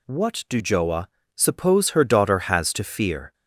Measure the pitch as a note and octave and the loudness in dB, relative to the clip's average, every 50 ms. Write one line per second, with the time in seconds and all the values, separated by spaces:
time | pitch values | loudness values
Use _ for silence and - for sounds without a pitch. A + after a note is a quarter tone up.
0 | _ - B2+ D#3 G#3 A#3 - - - _ - A#2 G2+ - G#2 F2 E2+ E2+ E2 E2 | _ -8 -6 -4 -4 -4 -4 -8 -10 _ -4 -4 0 0 0 0 2 0 -2 -4
1 | F2 _ _ _ _ _ _ - - - C#3 - - F#3 F#3 G3+ F#3+ - - E3 | -6 _ _ _ _ _ _ -2 -2 -2 -2 0 0 2 2 2 2 2 2 2
2 | C3+ G#2+ A#2+ G#2 G2+ G2 G2 F#2 - - F#2+ E2+ E2 - - - G2+ - - - | 4 4 4 4 4 4 2 0 2 0 -2 0 0 -2 -4 -6 -8 -8 -4 -2
3 | A2 F#2 D#2+ C#2 C2 - _ _ _ | -2 -2 -2 -4 -8 -16 _ _ _